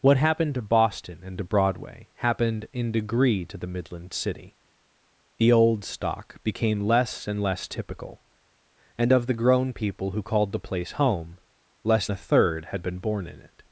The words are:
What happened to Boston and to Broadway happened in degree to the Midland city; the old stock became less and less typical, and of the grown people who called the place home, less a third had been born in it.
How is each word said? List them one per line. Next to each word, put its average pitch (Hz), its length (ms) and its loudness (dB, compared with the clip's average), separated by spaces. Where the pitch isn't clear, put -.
What 131 160 6
happened 156 380 0
to 123 80 -2
Boston 110 600 0
and 92 140 -8
to 95 60 -4
Broadway 95 720 0
happened 113 560 0
in 120 220 -4
degree 110 520 2
to 95 120 -12
the 90 100 -6
Midland 90 460 -8
city; - 420 -6
the 113 120 6
old 113 320 4
stock - 640 -8
became 107 420 0
less 120 400 0
and 104 160 -2
less 95 240 -2
typical, - 560 -10
and 120 140 2
of 123 160 4
the 123 60 0
grown 127 400 2
people 98 380 -2
who 104 120 -4
called 104 300 0
the - 140 -6
place 90 260 -4
home, 87 440 0
less 110 280 2
a 101 60 -2
third 85 500 2
had 95 140 -6
been 90 180 -6
born 101 280 -4
in 78 140 -14
it. - 200 -20